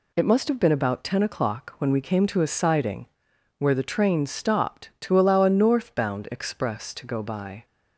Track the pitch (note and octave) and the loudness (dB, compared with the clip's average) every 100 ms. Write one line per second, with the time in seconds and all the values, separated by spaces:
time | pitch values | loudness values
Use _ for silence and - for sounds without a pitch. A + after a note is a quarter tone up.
0 | _ - E3+ B3 - C4 E3+ D3 B2+ B2 | _ -2 2 2 2 0 2 2 0 -2
1 | - G3 G#3 - A#2 A2 - - C#3 C#3 | -2 -2 -2 0 -2 -2 -12 -4 0 0
2 | - F3+ G3+ F#3+ D#3 - E3+ D#3 A#2 G#2+ | 0 0 2 0 -2 0 0 0 -2 -8
3 | - _ _ _ _ _ C#3+ C3 - - | -14 _ _ _ _ _ 0 0 -2 0
4 | G#3 E3 C#3+ - - G#3+ - _ - _ | 2 2 -2 -4 -2 0 -2 _ -20 _
5 | - F#3 F#3+ F#3+ F#3+ G3 A3 A#3 - - | 0 4 4 4 4 4 4 2 -2 -4
6 | A2 G2+ G2+ - - - B2 A2 - - | -4 -4 -8 -10 -10 -4 -6 -6 -12 -14
7 | B2+ A#2 G#2+ G#2+ G2 G2+ _ _ _ | -8 -6 -6 -8 -8 -14 _ _ _